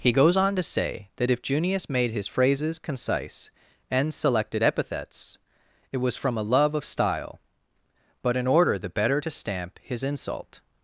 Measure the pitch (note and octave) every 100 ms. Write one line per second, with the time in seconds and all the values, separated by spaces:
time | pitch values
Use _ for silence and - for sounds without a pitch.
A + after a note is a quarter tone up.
0 | B2+ B2 D3+ F#3 G3 G3 E3+ - E2 B1
1 | - - B2 B2 - C#3 F3+ F#3+ - C3
2 | A#2+ A2 G2 - C3 C#3 D#3 D#3+ - C3+
3 | - E2 D2 - - _ _ _ _ B2+
4 | D#3 D#3 D3 A#2+ - G#2+ A2+ - - D2
5 | - - - - _ _ _ _ _ C3
6 | B2 - C3+ A2+ G#2+ B2+ D3+ D3+ - -
7 | G#2 D#2+ C#2 - _ _ _ _ _ _
8 | _ _ B2 B2 B2 D3+ D#3+ G2+ F#2 G#2+
9 | A2+ C#3+ D#3+ - - F#2 F2+ - - A#2+
10 | C3+ C#3+ - A#1 - - _ _